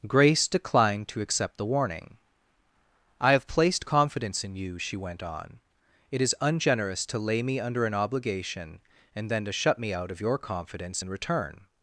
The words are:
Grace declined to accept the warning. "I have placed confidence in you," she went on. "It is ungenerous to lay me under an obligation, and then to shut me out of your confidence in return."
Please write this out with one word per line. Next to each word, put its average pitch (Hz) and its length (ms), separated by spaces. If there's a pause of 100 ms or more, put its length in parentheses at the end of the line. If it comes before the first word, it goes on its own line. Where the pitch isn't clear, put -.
Grace 143 400
declined 107 640
to 110 120
accept - 360
the 101 80
warning. 113 520 (1000)
"I 131 140
have 135 120
placed 170 400
confidence 143 580
in 98 120
you," 92 240
she - 180
went 90 240
on. 80 380 (500)
"It 131 120
is 123 200
ungenerous 131 640
to - 140
lay 110 240
me 131 160
under 120 260
an 107 80
obligation, 101 880 (340)
and 107 140
then 110 160
to 101 60
shut - 260
me 110 160
out 90 160
of 90 100
your 113 200
confidence 90 640
in 92 80
return." 98 560 (180)